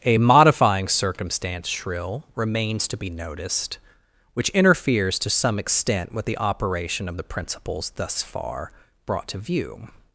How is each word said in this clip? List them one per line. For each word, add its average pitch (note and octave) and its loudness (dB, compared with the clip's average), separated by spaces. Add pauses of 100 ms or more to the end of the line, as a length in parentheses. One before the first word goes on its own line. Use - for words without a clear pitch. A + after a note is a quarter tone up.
A A#2 4
modifying A#2+ 6
circumstance F2+ -4
shrill F#2 -6 (100)
remains A2 -2
to - -4
be G2 -8
noticed, E2 -6 (540)
which - -2
interferes C#3 4
to - -4
some A2 0
extent - -2
with G#2+ -4
the A2+ -4
operation F#2+ -2
of F2 -8
the E2+ -8
principles - -8
thus - -6
far - -8 (360)
brought F#2+ -4
to G2+ -8
view. A2 -6 (260)